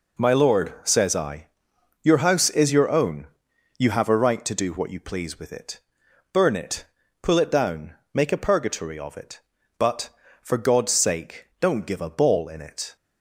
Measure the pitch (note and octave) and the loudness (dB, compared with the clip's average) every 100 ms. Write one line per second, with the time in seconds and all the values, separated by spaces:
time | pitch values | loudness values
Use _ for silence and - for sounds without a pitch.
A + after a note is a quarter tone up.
0 | _ - B2 C3 C#3+ G#2 E2+ - - A#2+ | _ -2 2 4 4 2 -2 -8 0 0
1 | F#2+ F2+ D2 D2+ - _ _ _ _ _ | 2 -2 -4 -10 -18 _ _ _ _ _
2 | D#3 D3+ E3+ F3+ - - D3 C#3+ C#3 D#3 | 4 4 4 2 0 2 2 4 2 0
3 | G#2+ D2 D#2 _ _ _ _ _ B2 G#2+ | 0 -4 -14 _ _ _ _ _ 0 2
4 | A2 A2 B2 A#2 - G#2 F#2 E2+ F2 F2+ | 2 4 2 0 -6 -4 -4 -4 -6 -6
5 | - F#2+ E2+ - D#2+ - - - _ _ | -8 -8 -8 -10 -14 -14 -16 -18 _ _
6 | _ _ _ F#3 F3+ F#2+ D2 - - _ | _ _ _ 2 2 2 -6 -12 -12 _
7 | _ _ - E3+ D3+ C#3+ A2+ D#2+ D#2 - | _ _ 0 2 2 0 0 -4 -12 -20
8 | _ C3+ D3 F#3 - F#3+ A2+ - D#2+ D#2 | _ -2 -2 -2 0 0 0 -6 -10 -10
9 | D2 - - - _ _ _ _ A#2 - | -12 -14 -18 -20 _ _ _ _ -2 -2
10 | - _ _ _ - B2 A2+ B2 A2+ - | -12 _ _ _ -4 -2 2 2 2 0
11 | G#2 E2+ D#2+ - _ _ F#3 B2 F2 F#2 | 0 -2 -8 -20 _ _ -2 -2 -4 -6
12 | E2 D#2+ D3 F#2 D#2 D#2+ D2 - - _ | -6 2 2 2 -2 -14 -16 -14 -14 _
13 | _ _ | _ _